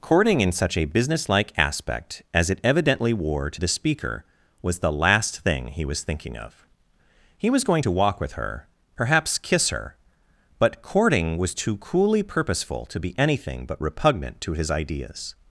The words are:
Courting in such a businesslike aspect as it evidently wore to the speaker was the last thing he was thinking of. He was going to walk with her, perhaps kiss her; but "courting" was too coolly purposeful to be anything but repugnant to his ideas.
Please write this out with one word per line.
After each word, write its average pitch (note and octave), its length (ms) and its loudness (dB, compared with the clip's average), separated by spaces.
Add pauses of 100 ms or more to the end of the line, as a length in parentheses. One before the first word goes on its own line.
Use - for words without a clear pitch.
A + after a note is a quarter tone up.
Courting F#3+ 400 4
in F#2 100 4
such F#2 260 0
a E2 80 2
businesslike G#2 680 0
aspect - 680 -4 (100)
as E2+ 160 4
it F#2+ 140 -2
evidently C3 500 2
wore D2+ 380 -2
to - 100 -10
the F2 80 -2
speaker A#1+ 560 -4 (400)
was - 160 -2
the D#2 140 0
last F2+ 480 2
thing C2+ 260 0
he D2 180 -6
was C#2+ 180 -4
thinking C2+ 340 -8
of. A1 180 -14 (800)
He G#3+ 140 0
was C4+ 140 2
going D#3+ 180 2
to A2 100 0
walk G2 300 2
with D2+ 120 -4
her, A1 340 -8 (280)
perhaps D3 440 0
kiss - 300 0
her; A1 260 -6 (640)
but - 240 2
"courting" F#2+ 560 2
was F#2 160 -2
too G#2+ 220 -4
coolly G3+ 440 2
purposeful F#2 640 -4
to - 140 -8
be F2 180 -6
anything B2+ 480 0
but - 160 -8
repugnant D2+ 600 0
to E2+ 120 -4
his D#2 160 -2
ideas. D2+ 640 -4 (180)